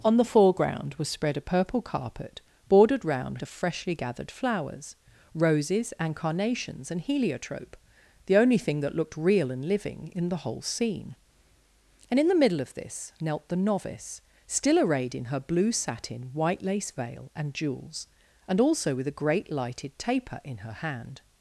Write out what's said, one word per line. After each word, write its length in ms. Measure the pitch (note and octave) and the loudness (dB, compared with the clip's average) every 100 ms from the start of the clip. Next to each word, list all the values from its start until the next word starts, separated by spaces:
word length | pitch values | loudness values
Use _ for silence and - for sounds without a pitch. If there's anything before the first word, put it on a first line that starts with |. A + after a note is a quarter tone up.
On 140 | A3 A#3 | 6 4
the 80 | |
foreground 680 | A#3 A3+ F#3+ F#3 D3 - C#3+ | 6 8 8 6 0 0 -8
was 140 | - D3+ | -6 -6
spread 280 | - D3+ C#3+ | -2 -2 -2
a 40 | |
purple 400 | - F3+ F#3 B3 | 0 0 2 -2
carpet 600 | - C#3 A#2+ - - - _ _ _ | -2 -6 -6 -10 -14 -14 _ _ _
bordered 380 | G3 A3 C4+ | 8 8 6
round 320 | D#3+ C3 C3 B2+ | 0 -2 -2 -6
of 60 | D3 | -10
freshly 480 | - F3+ - - D#3+ | -4 -4 -4 -6 -4
gathered 340 | B2 A#2+ C#3 | -6 -6 -12
flowers, 680 | - B3+ G#3+ C3+ - - - _ _ _ | -6 -4 -2 -6 -10 -16 -20 _ _ _
roses 600 | D#3+ E3 D3+ C#3+ G3+ A#3+ - | 2 4 4 2 -2 -2 -4
and 200 | E3 D3+ | -4 -2
carnations 760 | D#3+ E3+ G#3+ A#3+ - - C3 | -2 -2 -2 -2 -6 -10 -6
and 80 | E3+ | -6
heliotrope, 800 | D#3 C#4+ A3 B2 - C#3 - - _ _ _ _ - | -2 0 0 -2 -8 -12 -12 -20 _ _ _ _ 4
the 100 | F#3+ | 6
only 220 | B3+ A3+ | 6 4
thing 240 | - D3 | 2 -2
that 140 | C#3+ D#3+ | -2 -2
looked 200 | D#3 - | -4 0
real 340 | E3 G3+ C3 | 4 4 2
and 140 | B2+ | -4
living 480 | D3 G3+ - - D#3+ | -2 -2 -4 -10 -10
in 140 | F3+ F3 | -4 -2
the 100 | F3 | -2
whole 240 | A#2+ A#2+ | -4 -6
scene; 540 | - - A#3 D3 B2+ B2+ _ _ _ _ _ _ _ _ - | -8 -2 -2 -2 -10 -16 _ _ _ _ _ _ _ _ 0
and 100 | B3 | 2
in 80 | D#4+ | 4
the 80 | F#4 | 6
middle 240 | B3+ E3+ | 6 4
of 140 | B2+ | -4
this 400 | - - - - _ | -8 -12 -14 -16 _
knelt 260 | D#3+ D3+ _ | -4 -4 _
the 80 | F3 | -2
novice, 640 | G3+ G3 - - - - _ _ - | 0 0 -4 -12 -14 -16 _ _ -8
still 300 | - C4+ E4+ | -2 4 4
arrayed 380 | A3+ C#3 B2+ C3+ | 4 2 0 -6
in 160 | A#2+ | -4
her 80 | C#3 | -6
blue 320 | C#3 E3+ G#3+ | -2 0 2
satin, 600 | A3+ - A#2 - A#2 B2+ | 0 -4 -8 -10 -10 -8
white 280 | C#3+ D#3+ F#3 | -2 0 0
lace 300 | F#3 G3+ - | -2 -4 -4
veil 400 | - A#2+ - B2+ | -8 -8 -10 -14
and 200 | - D3 | -6 -6
jewels, 540 | - D3+ B2+ C3+ - - _ _ _ - | -4 -4 -4 -8 -14 -14 _ _ _ -2
and 100 | F#3+ | 2
also 340 | C4+ D#4+ E3 | 4 2 0
with 140 | C3 C3+ | -2 -4
a 100 | - | -2
great 320 | D3 E3+ - | 0 0 -2
lighted 480 | D3 B2 B2 C#3 - | -4 -4 -6 -12 -8
taper 440 | - C4 B3+ - | -2 -2 -4 -12
in 140 | D3 A2+ | -12 -12
her 160 | A2+ | -12
hand. 480 | G#2 D#3+ B2+ - C3+ _ _ | -8 -8 -8 -10 -16 _ _